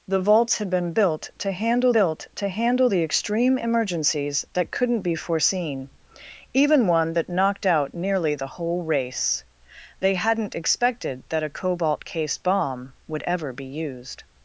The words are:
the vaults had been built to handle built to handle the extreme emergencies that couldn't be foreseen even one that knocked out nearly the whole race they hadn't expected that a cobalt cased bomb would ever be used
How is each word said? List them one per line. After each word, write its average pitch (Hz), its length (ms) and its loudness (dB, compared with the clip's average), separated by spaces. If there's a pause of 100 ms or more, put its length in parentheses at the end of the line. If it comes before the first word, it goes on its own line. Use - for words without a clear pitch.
the 190 120 2
vaults 214 380 4
had 196 140 -4
been 175 220 0
built 170 440 2
to 202 140 -4
handle 233 420 2
built 190 440 2
to 202 140 -4
handle 240 420 2
the 185 160 4
extreme 240 540 0
emergencies 165 960 -2
that 180 160 0
couldn't 240 320 0
be 175 120 0
foreseen 160 760 -2 (640)
even 277 320 4
one 165 260 4
that 165 160 0
knocked 196 380 0
out 160 260 2
nearly 175 420 0
the 143 120 -4
whole 170 360 -4
race 139 600 -2 (560)
they 190 140 2
hadn't 214 400 -2
expected 165 760 -2
that 156 160 -2
a 151 60 -4
cobalt 170 560 -2
cased - 360 -4
bomb 135 520 -2 (140)
would 156 160 -4
ever 165 280 -2
be 131 140 -10
used 135 580 -8 (200)